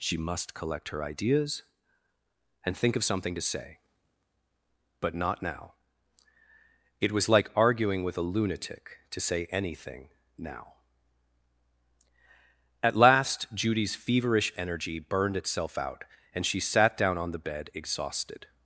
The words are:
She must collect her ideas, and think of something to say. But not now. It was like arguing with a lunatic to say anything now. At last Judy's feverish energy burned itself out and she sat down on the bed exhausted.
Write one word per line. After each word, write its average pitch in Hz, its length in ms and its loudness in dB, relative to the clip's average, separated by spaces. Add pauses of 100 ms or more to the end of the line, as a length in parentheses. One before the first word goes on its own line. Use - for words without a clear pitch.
She - 160 -2
must 82 380 -6
collect 78 340 -6
her 76 140 -4
ideas, 123 580 0 (1040)
and 92 100 0
think 120 200 0
of 113 80 0
something 90 320 -2
to 85 60 -4
say. - 360 -8 (1200)
But 85 140 -2
not 87 300 -2
now. - 300 -8 (1300)
It 101 120 2
was 104 180 0
like 107 260 4
arguing 107 480 2
with 90 140 -2
a 87 60 -2
lunatic 90 760 -4 (140)
to - 80 -8
say 87 320 -2
anything 76 580 -6 (300)
now. 67 340 -10 (2000)
At 117 140 2
last 131 580 6
Judy's 110 400 0
feverish 120 640 2
energy 85 400 -4
burned 95 400 0
itself 85 400 -4
out 67 260 -6 (300)
and 90 140 -4
she 98 120 -2
sat 110 380 4
down 92 220 2
on 87 100 -2
the 82 80 -6
bed 76 380 -8
exhausted. - 720 -8 (180)